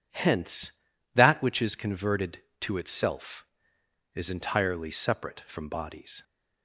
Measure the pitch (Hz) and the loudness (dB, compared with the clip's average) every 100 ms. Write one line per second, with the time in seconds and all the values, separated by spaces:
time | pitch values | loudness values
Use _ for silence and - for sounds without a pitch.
0 | _ - 180 104 85 - - _ _ _ | _ 0 2 2 0 -4 -4 _ _ _
1 | _ - 127 156 131 - 110 - 104 95 | _ 8 8 8 -2 0 -2 -2 -4 -2
2 | 101 101 92 - _ _ - 95 82 - | 0 0 -2 -6 _ _ -4 -2 0 0
3 | 107 73 - - _ _ _ _ _ _ | 0 -2 -12 -18 _ _ _ _ _ _
4 | _ - 87 90 - 107 95 87 80 - | _ -6 -4 -4 0 0 0 -2 -4 -2
5 | - 110 - - - - 76 80 78 - | 0 0 -4 -12 -12 -10 -6 -6 -8 -12
6 | - - - _ _ _ | -14 -16 -16 _ _ _